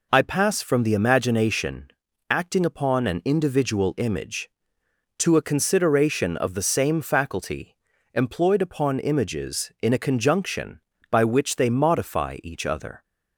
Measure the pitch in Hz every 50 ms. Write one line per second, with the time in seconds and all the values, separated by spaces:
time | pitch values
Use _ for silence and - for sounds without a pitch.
0 | _ _ - 131 131 - - 175 202 214 208 - - - 139 123 117 110 107 98
1 | 104 120 131 131 113 127 117 113 110 110 - - - 69 67 65 71 - _ _
2 | _ _ _ _ _ _ 123 156 175 _ - 190 175 165 _ - 143 135 131 127
3 | 123 104 85 87 _ 131 143 160 156 147 123 135 127 - 110 101 95 92 - -
4 | 117 117 98 71 - - - - - _ _ _ _ _ _ _ _ _ _ _
5 | _ _ _ - - 165 165 156 - - 147 143 - - - 190 180 165 143 143
6 | 147 156 - - 113 90 82 - - 92 90 101 95 - - 143 135 147 160 160
7 | - - 151 135 139 - - 95 - - 76 69 67 _ _ _ _ _ _ _
8 | _ _ _ 120 131 127 - - 170 185 202 202 185 180 - - 151 139 135 131
9 | - - 151 143 110 87 82 73 69 64 - - - - _ _ - 113 127 117
10 | - 147 131 120 110 143 160 196 180 - - - - - - - _ _ _ _
11 | _ _ - 113 113 113 113 135 147 - - - 135 120 120 131 147 160 170 -
12 | - - - 82 73 67 67 65 - 82 82 - - 73 76 71 - 58 55 -
13 | _ _ _ _ _ _ _